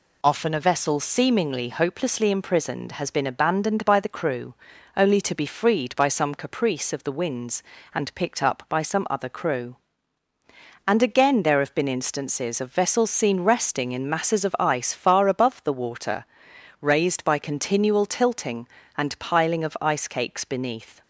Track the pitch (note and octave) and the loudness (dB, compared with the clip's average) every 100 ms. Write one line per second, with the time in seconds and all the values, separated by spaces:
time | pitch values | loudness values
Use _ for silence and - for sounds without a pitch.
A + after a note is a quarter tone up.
0 | _ _ C#3+ C#3+ D#3+ D#3 F3+ E3 - D3 | _ _ 2 2 -2 0 2 0 0 -2
1 | - - B3+ A3+ D3+ B2+ A#2+ - F3 - | 0 2 4 2 0 -4 -6 0 -2 0
2 | B3+ - G#3+ G3 - B3 - B2 A#2+ - | -4 0 0 0 0 -2 -2 -8 -10 -8
3 | C#3+ D3+ C3+ B2 D#3 F#3+ G#3 G#3+ G#3+ G3+ | -4 -2 -4 0 0 2 0 0 2 2
4 | F#3+ - D#3+ B2 B2 - - - - - | 0 -4 -4 -4 -8 -16 -20 -20 -8 2
5 | G3 G3+ - E3 D3 - A#3 G3+ B2 - | 4 4 0 -4 -4 0 0 2 -2 0
6 | C#3 - D3 C#3+ - - A#3 D#3 - D3 | 0 2 -2 -4 -12 -2 -2 -2 -6 -6
7 | - C#3 F3 B2 A#2+ - - - - - | -6 -4 -4 -4 -6 -10 -10 -20 -10 -6
8 | C#3+ - F3 - C3+ - - D#3 D#3 G3 | -6 -6 -6 0 -2 -2 -4 -4 0 -2
9 | - C3+ B2+ - E3 B2+ A#2+ B2+ _ _ | -2 -6 -6 -4 -2 -2 -6 -14 _ _
10 | _ _ _ _ _ - - - - G#3+ | _ _ _ _ _ -20 -20 -8 0 2
11 | A#3+ B3+ C4+ B3+ D#3 C#3+ C#3 - C#3 B2+ | 4 6 6 4 4 4 2 0 0 -2
12 | - C#3+ C#3 - A#2+ A#2 C3 - F3+ - | -4 -6 -6 -4 -4 -4 -2 0 2 2
13 | A3+ - G#3 F#3+ F3+ A#3+ - - B2 B2+ | 0 2 2 2 2 2 0 -2 -4 -4
14 | C3+ E3 - G#3+ F#3+ - F3 B2+ - - | -4 -4 0 0 0 2 2 0 -2 0
15 | F#3 F#3 G3+ F#3+ B3 - - C3 B2 A#2 | 4 6 4 4 2 2 -6 -4 -6 -6
16 | - G#2+ - _ - - - _ D3 D3 | -6 -6 -8 _ -20 -20 -20 _ 2 2
17 | F3+ - - D3 - D3 - G3+ G#3 G#3 | 2 0 0 0 -2 -6 0 2 4 2
18 | G#3 - B3 A#3+ - A#2 A#2+ - _ - | 0 0 0 0 -8 -8 -12 -20 _ -4
19 | C#3+ - - E3+ D#3+ E3 D#3 - D3+ D3+ | -4 -6 0 2 2 0 -4 -2 -2 -2
20 | - C3+ A#2+ - - B2+ B2+ A2+ - - | -4 -6 -6 -8 -6 -4 -4 -8 -12 -20